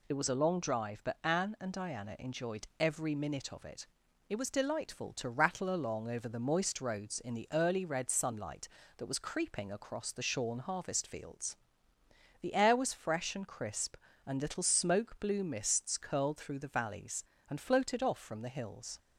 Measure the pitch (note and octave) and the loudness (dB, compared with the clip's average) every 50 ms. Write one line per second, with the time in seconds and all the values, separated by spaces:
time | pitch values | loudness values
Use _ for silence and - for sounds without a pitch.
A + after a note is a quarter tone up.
0 | _ _ D3 C3+ C3+ - B2+ C3 D3 E3 F3+ F3+ E3+ - C3 A#2 G#2+ G#2 G#2 - | _ _ -4 0 2 2 4 6 6 4 4 2 2 2 0 0 0 -2 -6 -6
1 | _ - - _ - D#3+ E3 F3 F#3 G#3 G#3+ _ F#3+ F#3 F#3 F#3+ F#3 F3+ C#3+ G#2+ | _ -6 -6 _ 2 2 2 4 2 -2 -4 _ -6 -6 -4 -4 -4 -4 -4 -6
2 | G2+ G#2+ F#2+ - - B2+ A#2+ - B2+ A#2 G#2+ G#2+ - - _ _ D#3 D#3+ D3+ D#3+ | -6 -8 -8 -6 -6 -6 -6 -4 -4 -4 -4 -6 -8 -12 _ _ 2 2 2 0
3 | D#3+ D#3 D3 C#3+ D3 D3 D3 C3+ - - - - - D2+ - - - _ _ _ | -2 0 0 0 0 0 -2 -2 -4 -6 -10 -10 -12 -12 -12 -12 -16 _ _ _
4 | _ _ _ _ _ _ G3+ A3 C4+ - - C#4 C4+ C#4 D#4 D#4+ - - - - | _ _ _ _ _ _ -4 -2 -2 0 2 2 2 2 0 -2 -2 -6 -8 -8
5 | A2+ G#2+ G#2+ - - B2 A#2 C3 D3+ F3 - - G3 F#3 F#3 F3 C#3 A2+ A2 A2 | -8 -6 -6 -6 -6 -4 6 6 6 6 6 0 -2 0 0 0 0 0 0 0
6 | A2 A#2 A#2+ A#2+ A2+ A#2+ A2 A#2 A#2+ C3+ D#3 F#3 G3 - - - C3 B2 A2 G2+ | -2 -2 -4 -4 -4 -4 -4 0 2 4 4 4 2 0 -2 -2 -2 -2 -2 -2
7 | G#2 G#2+ - - - B2+ A#2 A2+ - - D#3 D#3 E3 F3 F#3 F#3+ F#3 E3 C#3+ B2+ | -4 -6 -8 -8 -4 -4 -4 -4 -4 0 2 4 4 4 2 2 0 0 -2 -2
8 | B2+ - - - - B2+ A2+ G#2+ G2 D#2+ C2+ - - - - - - - - - | 0 2 2 2 2 2 -2 -2 -6 -8 -8 -10 -12 -14 -14 -20 -20 -20 -10 -10
9 | B2 - - - - - - D#4 E4+ - - - G2+ G2 G2+ G#2 - - A2+ A2+ | -4 -4 -4 -4 -4 -2 -2 -2 -2 -2 -4 -6 -4 -4 -6 -8 -8 -6 -8 -6
10 | - - - - A#2+ - - C#3 B2 A2+ A#2+ B2 C3 - F#3 F#3 F3 - F#2 - | -6 -6 -6 -2 -2 0 0 0 0 0 -2 -4 -4 -4 -4 -4 -4 -2 -2 -2
11 | - - - - - E2 - - - - - _ _ _ _ _ _ _ _ _ | -2 -2 -10 -10 -10 -12 -12 -8 -8 -8 -8 _ _ _ _ _ _ _ _ _
12 | _ _ - - - - _ - - F3 - F#3+ G#3 A3 A#3+ B3 C4 - - - | _ _ -20 -20 -20 -20 _ -8 -8 0 4 6 8 8 8 6 4 -2 -4 -2
13 | - E3 D#3+ E3+ - - - G3 G3 - - - B2+ G#2+ - - - - - - | 0 2 2 2 0 -4 -4 -6 -8 -8 -6 -6 -6 -4 -2 -4 -4 -4 -6 -16
14 | - - - _ _ C3+ C3+ C3+ C#3+ D3 - - F3+ - - - - F3 E3+ G3+ | -20 -20 -20 _ _ -4 -2 -2 -2 -2 -2 0 2 4 4 4 6 6 4 4
15 | A#3 - - - - G#3 G3+ G3+ G3 E3+ B2+ G#2 G#2 - - - - - - - | 4 0 -8 -4 0 0 2 2 0 -2 -2 -2 0 2 2 2 2 -2 -4 -4
16 | - - - C#3 C#3 C#3+ D3+ - - - C#3+ C#3 D3 C3+ - B2+ A#2 G#2+ G2 F#2+ | -2 0 2 2 2 2 0 -2 -6 -6 -6 -6 -6 0 0 0 0 0 -4 -8
17 | G2 G#2 - - - _ _ _ _ - C#3+ D3 - - B3+ C4 C4 - - A#3 | -8 -6 -8 -8 -8 _ _ _ _ -6 -6 -6 2 4 4 4 4 2 -2 2
18 | C4 B3 - - - - A2 G#2+ A2+ B2 B2+ D3 A#2 G2+ G2 A2 - - - - | 2 2 0 0 -6 -10 -8 -6 -6 -6 -4 -4 -6 -6 -8 -10 -10 -10 -12 -12
19 | _ _ _ | _ _ _